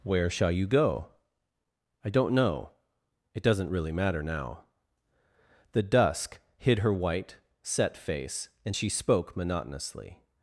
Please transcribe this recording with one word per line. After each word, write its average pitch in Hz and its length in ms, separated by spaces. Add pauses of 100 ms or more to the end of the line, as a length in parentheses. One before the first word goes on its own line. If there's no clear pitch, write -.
Where 90 280
shall 90 200
you 92 140
go?" 101 440 (920)
"I 107 60
don't 113 240
know. 107 380 (640)
It 110 80
doesn't 98 260
really 80 220
matter 85 320
now." 76 400 (1080)
The 110 100
dusk 101 560 (180)
hid 120 220
her 104 140
white, 90 440 (240)
set - 340
face - 540 (160)
and 101 100
she 104 160
spoke - 460
monotonously. 82 880 (200)